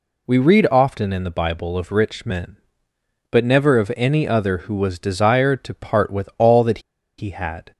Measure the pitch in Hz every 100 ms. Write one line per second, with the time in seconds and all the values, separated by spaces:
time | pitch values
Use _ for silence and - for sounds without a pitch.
0 | _ _ - 127 139 208 175 131 135 -
1 | 101 95 90 85 85 85 85 90 87 101
2 | 110 - 113 90 - - _ _ _ _
3 | _ _ _ 120 120 135 147 123 98 -
4 | 123 156 147 110 98 92 - 101 98 90
5 | 101 92 104 127 135 135 - 98 - 110
6 | 95 98 95 - 117 120 117 104 _ _
7 | _ _ 107 85 87 80 -